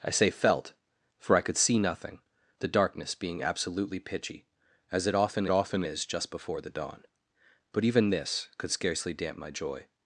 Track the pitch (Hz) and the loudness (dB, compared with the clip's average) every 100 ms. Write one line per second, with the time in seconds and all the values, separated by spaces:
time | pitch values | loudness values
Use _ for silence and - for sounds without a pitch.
0 | - - 101 - 113 73 - _ _ _ | -2 2 2 4 4 4 -2 _ _ _
1 | _ _ - 92 - - - 117 98 82 | _ _ 4 4 4 0 4 4 2 -2
2 | - - _ _ _ _ 92 107 95 - | -10 -14 _ _ _ _ 2 4 2 0
3 | 82 - 90 85 71 87 - 90 101 95 | -10 -6 -6 -2 -2 -2 -4 -2 -2 -4
4 | - 95 - - _ _ _ _ _ 90 | -6 -8 -8 -14 _ _ _ _ _ -2
5 | 92 98 104 - 95 95 98 98 82 78 | 2 2 2 0 2 2 2 -2 -2 -4
6 | - 85 - 85 - 78 - 76 69 67 | -6 -6 -6 -8 -6 -8 -6 -8 -8 -10
7 | _ _ _ _ _ _ _ 107 113 120 | _ _ _ _ _ _ _ 0 4 4
8 | 104 90 76 - - - 85 - 92 82 | 4 0 -2 -6 -8 -10 -6 -2 -2 -2
9 | 90 80 82 - 73 71 73 67 - _ | -6 -6 -6 -6 -10 -6 -6 -8 -12 _